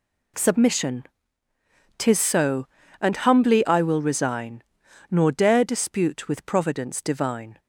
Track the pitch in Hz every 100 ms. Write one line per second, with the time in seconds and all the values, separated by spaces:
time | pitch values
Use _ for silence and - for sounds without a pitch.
0 | _ _ _ - - 202 240 - 139 123
1 | - _ _ _ _ _ _ _ _ -
2 | - 208 - 180 143 135 131 _ _ -
3 | 190 - 254 254 240 226 214 170 165 156
4 | 147 139 135 120 117 117 _ _ _ -
5 | _ 175 160 147 202 233 247 247 - 202
6 | 165 - - 147 - 190 170 143 127 -
7 | - 135 135 117 113 110